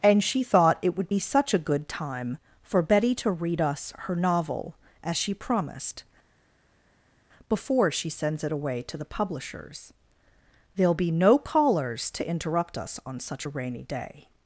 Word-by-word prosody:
And 205 0 +8
she 260 +6 +1
thought 180 -9 +6
it 180 -1 0
would 195 -3 -3
be 200 +2 +1
such 280 +6 +2
a 200 - +5
good 150 -2 -2
time 125 -4 -5 0.3
for 180 -3 +2
Betty 210 +8 +4
to 225 - 0
read 170 -1 -2
us 145 -2 -2
her 185 - -4
novel, 175 -1 -1 0.3
as 170 +1 -2
she 200 - 0
promised, 235 +4 -4 1.5
before 225 - +2
she 165 - -2
sends 155 0 -3
it 150 0 -2
away 140 -5 -3
to 160 - -9
the 150 - -8
publishers. 165 -6 -7 0.8
There'll 180 -3 +4
be 175 0 0
no 190 - +7
callers 175 - +1
to - - -5
interrupt 170 +1 -2
us - - -7
on 130 -1 -8
such 145 +2 -7
a - - -5
rainy 125 -4 -7
day." - - -9
170 Hz, 165 wpm, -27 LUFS, 150-200 Hz, 1.5 s, And